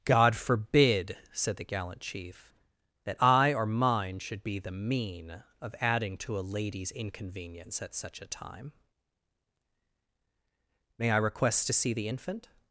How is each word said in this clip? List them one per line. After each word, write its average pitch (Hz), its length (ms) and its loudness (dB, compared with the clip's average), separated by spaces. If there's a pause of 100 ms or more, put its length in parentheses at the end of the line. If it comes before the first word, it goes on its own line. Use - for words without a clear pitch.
"God 117 300 8
forbid," 110 800 4 (140)
said - 260 -4
the 107 60 -10
gallant 92 380 -6
chief, - 520 -12 (500)
"that - 180 -6
I 131 320 6
or 113 140 0
mine 107 520 0
should 101 240 -8
be 101 160 -4
the 95 120 -8
mean 95 720 -6 (180)
of - 200 -10
adding 117 380 0
to 107 200 -4
a - 20 -2
lady's 98 500 -4
inconvenience 92 920 -10
at 92 120 -12
such - 260 -10
a - 60 -14
time. - 460 -12 (2250)
May 117 140 0
I 107 60 6
request 110 500 2
to 127 60 0
see 120 200 2
the 107 160 -2
infant?" 180 420 -6 (220)